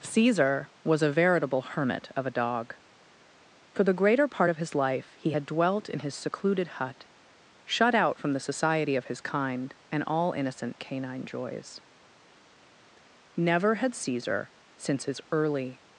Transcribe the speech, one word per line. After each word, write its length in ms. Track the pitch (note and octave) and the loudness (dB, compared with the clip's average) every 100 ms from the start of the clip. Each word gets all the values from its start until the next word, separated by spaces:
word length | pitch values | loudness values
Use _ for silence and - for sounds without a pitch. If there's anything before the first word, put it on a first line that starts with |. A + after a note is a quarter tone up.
Caesar 680 | - A3 A#3 F#3+ C3+ C#3 D3 - | 0 2 4 4 2 0 -6 -6
was 200 | D#3+ D#3 | 0 4
a 80 | D3+ | 4
veritable 500 | C#3+ F3+ F3 C#3+ C3 | 4 4 4 2 -2
hermit 480 | - - C3 - - | -2 -2 0 -2 -4
of 100 | - | -4
a 60 | C3 | -2
dog. 440 | A#2+ A#2+ A#2+ A#2 - - - - - - - - - - | -2 -2 -2 -6 -14 -20 -20 -20 -20 -20 -20 -20 -20 -8
For 100 | - | 0
the 100 | G3 | 2
greater 340 | F#3 G3+ A#3+ C#4+ | 4 6 6 4
part 220 | - F3 | 4 2
of 100 | D#3+ | 2
his 180 | E3+ D3 | -2 0
life 380 | C3 C3 - - | 0 -2 -6 -4
he 140 | E3 | -2
had 160 | D3 | -2
dwelt 440 | C#3+ D#3 E3+ G#3 - | -2 0 2 0 -4
in 120 | D3 | -6
his 140 | D3 | -6
secluded 520 | - - - G3 F#3+ F3 | -6 -8 -2 0 0 -2
hut, 400 | - C3 - - - - - - _ | -6 -8 -8 -20 -20 -20 -20 -20 _
shut 320 | - - A#3 | -8 2 4
out 240 | A3+ E3 - | 6 2 0
from 140 | D3 | -2
the 60 | C3+ | -2
society 560 | - C#3 D#3+ D#3+ D3 | -4 -2 0 2 2
of 120 | C3+ - | 0 -2
his 140 | B2 | -10
kind 540 | - D3 C3+ B2+ C3 - - | -4 -2 -2 -4 -8 -12 -6
and 120 | D#3 - | -4 -2
all 260 | D#3+ F3 | 0 0
innocent 460 | - C3+ - A#2+ - | -2 -4 -4 -10 -10
canine 460 | - C3+ C3 C3 | -10 -8 -8 -8
joys. 560 | A#2 B2 B2+ - - - - _ - _ _ - - - - - - - - - _ - | -8 -8 -8 -10 -14 -20 -20 _ -20 _ _ -20 -20 -20 -20 -20 -20 -20 -20 -20 _ 0
Never 380 | E3+ E3+ G#3 | 2 4 2
had 200 | G#3+ B3+ | 2 -2
Caesar 560 | - - B2 G#2+ G#2 - - - - | -2 -4 -4 -2 -4 -6 -16 -20 -10
since 280 | - C#3 | -4 -2
his 160 | - B2+ - | -4 -8 -4
early 500 | D#3+ D3+ C#3+ C3 B2+ _ | -2 0 -2 -4 -10 _